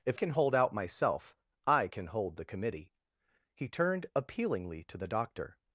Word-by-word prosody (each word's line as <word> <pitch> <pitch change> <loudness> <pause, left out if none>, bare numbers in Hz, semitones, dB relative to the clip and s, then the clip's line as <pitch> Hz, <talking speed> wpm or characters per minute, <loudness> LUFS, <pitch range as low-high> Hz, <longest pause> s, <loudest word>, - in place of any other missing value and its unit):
If 130 -1 0
can 125 - -1
hold 140 -3 +4
out 125 -3 +6
myself, 100 -4 -1 0.3
I - - +6
can - - -9
hold - - -3
the - - -8
Committee." 95 -6 -5 0.6
He 135 - -5
turned 180 +7 +1
appealingly 110 - -2
to 90 - -14
the 95 - -5
doctor. 110 +5 -3
115 Hz, 165 wpm, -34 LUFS, 95-140 Hz, 0.6 s, out